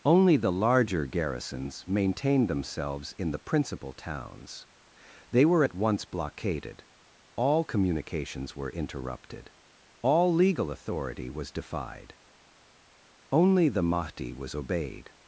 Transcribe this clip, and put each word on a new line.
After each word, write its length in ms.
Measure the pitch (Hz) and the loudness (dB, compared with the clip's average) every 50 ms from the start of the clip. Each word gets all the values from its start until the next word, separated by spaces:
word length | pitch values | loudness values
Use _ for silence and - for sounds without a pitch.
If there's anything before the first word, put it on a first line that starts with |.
| _ | _
Only 320 | 143 165 185 190 185 160 | 6 6 8 8 8 6
the 160 | 120 98 98 | 6 4 2
larger 540 | 87 92 104 117 127 127 123 - 98 80 73 | 2 2 2 4 4 4 4 4 2 0 0
garrisons 800 | 65 71 85 80 71 65 62 - - 64 65 67 69 67 - - | 0 -2 -2 -2 0 -4 -6 -8 -8 -8 -6 -8 -8 -10 -10 -4
maintained 640 | 90 98 104 98 95 92 - - 139 139 135 120 90 | -2 0 2 2 0 0 0 0 2 2 2 2 2
themselves 640 | 80 71 69 - - - 73 71 71 73 73 - - - | 0 -2 -4 -6 -6 -6 -4 -4 -4 -6 -8 -12 -8 -4
in 100 | 92 82 | -4 -4
the 80 | 71 | -4
principal 560 | - - - - 151 139 - - - - 67 67 | -4 -4 -2 -2 0 0 -2 -6 -10 -10 -12 -12
towns. 720 | - - 85 76 69 58 50 50 55 60 - - - - _ _ _ _ _ _ - - - - - - - | -12 -10 -8 -8 -8 -8 -10 -14 -16 -16 -16 -16 -18 -18 _ _ _ _ _ _ -20 -20 -20 -20 -20 -12 0
They 160 | - 120 143 | 4 4 6
were 180 | 160 180 170 | 6 6 4
at 140 | 143 - - | 4 2 2
once 300 | 92 104 110 104 98 - | 0 2 2 2 0 -2
blockaded. 800 | - - 87 78 73 - - - 104 82 73 - 53 53 - - - - - - - - - _ _ _ | -6 -6 -6 -6 -6 -8 -6 -4 -2 -2 -2 -6 -10 -14 -14 -20 -20 -20 -20 -20 -20 -20 -20 _ _ _
All 300 | - 120 139 151 165 160 | -2 0 2 2 0 0
communications 920 | - - 104 95 92 82 76 - - - 78 71 - - 67 67 67 - | 0 0 2 2 2 2 -2 -4 -4 -6 -6 -6 -6 -6 -8 -8 -8 -8
were 160 | 71 69 65 | -8 -8 -6
interrupted. 800 | - 85 76 67 - 69 64 64 64 - - - - 53 55 - - - _ _ _ _ _ _ _ - | -4 -6 -6 -6 -6 -8 -6 -8 -8 -10 -12 -16 -16 -16 -16 -20 -20 -20 _ _ _ _ _ _ _ -2
All 320 | - 127 147 170 175 180 | 0 2 4 4 4 4
legal 380 | 170 165 185 190 175 135 92 73 | 4 4 4 4 4 0 -2 -4
authority 580 | 69 - - - 92 80 69 64 60 65 62 62 | -4 -6 -6 -4 -4 -4 -4 -4 -6 -6 -8 -6
was 220 | 69 76 71 - | -6 -6 -8 -6
defied. 640 | - 82 73 - - 73 65 55 55 50 50 - - _ - - _ _ - _ _ - - - _ _ _ _ _ _ _ - - _ - - | -6 -8 -8 -6 -8 -8 -6 -8 -12 -16 -18 -20 -20 _ -20 -20 _ _ -20 _ _ -20 -20 -20 _ _ _ _ _ _ _ -20 -20 _ -8 0
Only 360 | 131 156 180 190 190 185 170 143 | 2 4 4 6 6 4 4 4
the 140 | 101 101 | 2 2
Mahdi 500 | 85 85 85 87 82 80 - - 69 62 | 2 2 2 0 -2 -4 -6 -8 -8 -8
was 220 | 64 64 67 65 - | -6 -8 -8 -6 -6
obeyed. 560 | 73 69 64 87 85 76 67 52 50 - - - _ - | -6 -4 -2 -2 -2 -2 -4 -8 -12 -16 -20 -20 _ -20